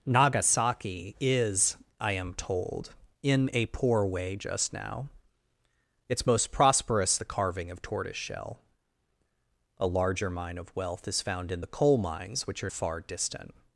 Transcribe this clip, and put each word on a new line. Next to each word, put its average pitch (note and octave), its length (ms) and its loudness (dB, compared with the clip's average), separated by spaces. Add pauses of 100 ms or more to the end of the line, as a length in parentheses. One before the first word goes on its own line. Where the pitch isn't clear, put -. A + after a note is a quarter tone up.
Nagasaki A#2 1120 2
is, A#2+ 580 2 (220)
I G#2+ 140 0
am F#2 200 -2
told, F2+ 640 -4 (260)
in C3+ 320 4
a A#2 140 2
poor A2+ 380 2
way F#2 300 -2
just - 380 -4
now. G#2 360 -8 (1000)
Its - 160 -2
most A#2 260 4
prosperous A2+ 720 4
the - 80 -4
carving F2+ 460 -2
of E2+ 120 -12
tortoiseshell. - 800 -8 (1160)
A F#2+ 80 2
larger F#2 440 0
mine F2 280 -8
of F2+ 180 -12
wealth F2+ 320 -6
is - 140 -2
found F2+ 280 -6
in F2 120 -4
the F2+ 60 -8
coal D3 300 4
mines, F2+ 500 -4
which - 160 -6
are G2 100 -4
far E2 300 -4
distant. - 520 -8 (220)